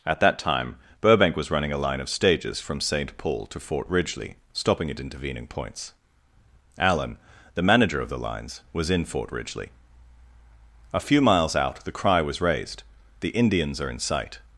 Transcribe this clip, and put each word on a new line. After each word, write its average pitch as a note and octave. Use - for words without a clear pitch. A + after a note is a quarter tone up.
At E2
that G2
time B1+
Burbank G2
was D2+
running D2
a C#2+
line C2+
of C2
stages -
from C#2+
Saint C#2+
Paul A#1+
to -
Fort -
Ridgely, -
stopping F2
at A1
intervening C2
points. -
Allen, D2
the F2
manager F#2
of A#1+
the C2
lines, A1+
was E2
in F2
Fort B1
Ridgely. A1
A F2+
few C#3+
miles F#2
out C2+
the F2+
cry F#2
was D2
raised, E2
"The -
Indians F2+
are C2+
in A#1+
sight." -